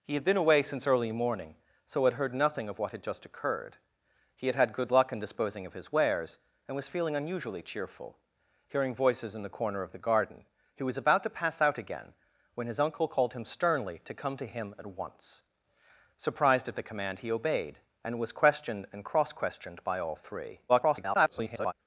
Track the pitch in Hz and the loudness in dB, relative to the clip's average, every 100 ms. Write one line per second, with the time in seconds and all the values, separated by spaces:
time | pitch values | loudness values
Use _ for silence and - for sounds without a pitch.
0 | - 147 143 196 160 147 143 135 139 127 | -2 -2 2 4 8 6 6 -2 2 4
1 | 113 113 120 107 80 80 _ _ _ 147 | 2 0 0 0 -6 -16 _ _ _ 4
2 | 127 117 135 127 151 147 107 98 101 107 | 4 4 -2 2 2 2 -6 -4 -4 -4
3 | 107 95 - - 143 92 52 - _ _ | -6 -6 -10 -4 -2 -2 -6 -16 _ _
4 | _ _ _ _ 131 127 120 110 123 127 | _ _ _ _ -2 2 2 2 4 4
5 | 131 113 101 - 107 101 90 92 - 151 | 4 -2 -6 -2 -4 -2 -10 -12 -2 2
6 | 139 92 82 - _ _ - 139 - 175 | 2 2 -2 -12 _ _ -10 -8 -6 -4
7 | 165 147 151 185 120 92 - 110 92 - | -2 -2 -4 -6 -6 -8 -8 -6 -8 -8
8 | 58 _ _ _ _ _ _ 143 135 117 | -14 _ _ _ _ _ _ -2 -2 4
9 | 131 117 113 107 101 - 110 98 90 92 | 2 4 -6 -8 -10 -4 -4 -2 -6 -6
10 | 113 110 101 - _ _ _ _ 131 127 | 2 2 2 -8 _ _ _ _ -4 2
11 | 135 185 214 - 165 - 147 143 95 82 | 4 4 2 -4 -6 2 2 2 -8 -10
12 | 50 _ _ _ _ - 120 110 151 - | -12 _ _ _ _ -6 -4 0 0 2
13 | 160 - 123 127 110 - 175 147 98 82 | 0 2 0 -2 -10 0 2 2 -2 -8
14 | - - 139 135 120 117 104 101 107 92 | -12 -6 -6 -6 -8 -8 -8 -10 -14 -8
15 | 85 _ - - _ _ _ _ _ - | -10 _ -14 -14 _ _ _ _ _ -20
16 | _ _ - - 143 127 - 113 - 107 | _ _ -6 2 4 4 2 -8 -8 -6
17 | 98 92 117 113 147 131 76 - _ _ | -6 -4 -2 -2 0 -2 -4 -12 _ _
18 | 117 117 117 - 151 143 - 104 98 101 | -8 -4 -6 4 4 4 -6 -8 -8 -12
19 | 101 156 143 - 95 - 92 87 - 92 | -2 0 0 -2 -4 -4 -14 -8 -4 -4
20 | 82 78 - 95 62 - - 123 156 139 | -4 -8 -10 -10 -10 -12 4 4 4 0
21 | 98 196 156 - 113 117 92 - | 0 4 4 2 -6 -2 -4 -2